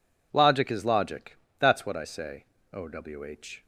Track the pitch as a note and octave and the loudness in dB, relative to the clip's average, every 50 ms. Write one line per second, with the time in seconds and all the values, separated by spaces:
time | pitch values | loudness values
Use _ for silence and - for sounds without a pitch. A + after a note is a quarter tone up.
0 | _ _ _ _ _ _ - D3 D3 D3 C#3 C3 C3 - A#2+ G2+ F2+ A#2 A2+ G#2 | _ _ _ _ _ _ 2 6 6 6 6 4 0 -2 -2 -2 0 2 2 2
1 | F#2+ D#2 D#2 C2+ _ - - _ _ _ _ _ C#3+ C3+ - - - G#2 F2+ E2 | 2 0 -6 -12 _ -18 -20 _ _ _ _ _ 4 4 4 4 -2 -8 -8 -8
2 | D2+ - - - D#2+ D2 C#2+ - _ _ _ _ _ _ - G2+ F2 D#2 D#2 D#2+ | -8 -10 -10 -10 -10 -10 -10 -14 _ _ _ _ _ _ -12 -12 -10 -10 -12 -12
3 | D#2 D#2 D2+ C#2+ C#2+ D2 D2+ _ - - - - _ | -12 -12 -12 -10 -10 -12 -12 _ -14 -16 -16 -16 _